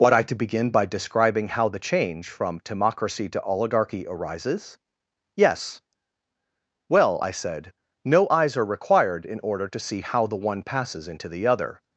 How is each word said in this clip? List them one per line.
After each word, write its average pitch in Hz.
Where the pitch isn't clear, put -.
Ought 123
I 117
to -
begin 113
by 107
describing 107
how 117
the 98
change 90
from 87
timocracy 104
to -
oligarchy 104
arises? 85
Yes. 165
Well, 143
I 92
said, 82
no 170
eyes 156
are 120
required 101
in 104
order 98
to 113
see 101
how 113
the 107
one 101
passes 123
into 85
the 90
other. 98